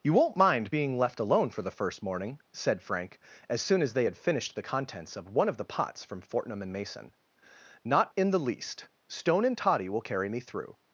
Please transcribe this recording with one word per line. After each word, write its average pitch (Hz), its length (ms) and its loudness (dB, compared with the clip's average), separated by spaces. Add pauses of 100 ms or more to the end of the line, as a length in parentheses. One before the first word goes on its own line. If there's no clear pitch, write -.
"You 147 100 4
won't 277 220 6
mind 139 360 4
being 143 280 0
left 123 220 2
alone 123 320 2
for 107 100 -6
the 95 100 -4
first 95 300 -4
morning?" 98 380 -4 (140)
said 107 280 -2
Frank, 90 380 -6 (300)
as 120 120 -2
soon 190 200 2
as 117 140 0
they 123 100 2
had 98 120 0
finished - 400 -2
the 107 60 -6
contents 110 560 -6
of 92 140 -12
one 151 200 2
of - 80 -4
the 92 80 -8
pots - 400 -6
from 92 160 -10
Fortnum 107 420 -6
and 95 100 -8
Mason. - 420 -10 (720)
"Not 143 320 2
in 190 140 4
the 190 100 4
least. - 480 -4 (200)
Stone 180 360 2
and 254 120 0
Toddy 127 320 2
will 98 120 -2
carry 98 280 -2
me 117 120 -4
through." - 340 -10 (180)